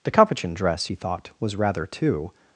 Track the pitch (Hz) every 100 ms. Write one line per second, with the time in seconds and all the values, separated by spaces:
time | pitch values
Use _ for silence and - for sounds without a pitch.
0 | - - 214 - 87 87 92 82 - 95
1 | 92 90 - _ 110 101 104 95 80 -
2 | 156 80 80 _ _